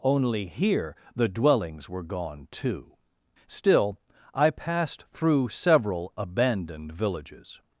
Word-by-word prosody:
Only 125 -7 +2
here 195 - 0 0.2
the 120 -1 +3
dwellings 100 - +2
were 90 0 -7
gone 80 -5 -7
too. - - -6 0.5
Still 100 -1 +3 0.3
I 150 +3 +5
passed 170 0 -3
through 145 -6 +2
several 105 - +2
abandoned 90 -7 -1
villages. 85 -3 -6
105 Hz, 110 wpm, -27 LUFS, 85-140 Hz, 0.5 s, I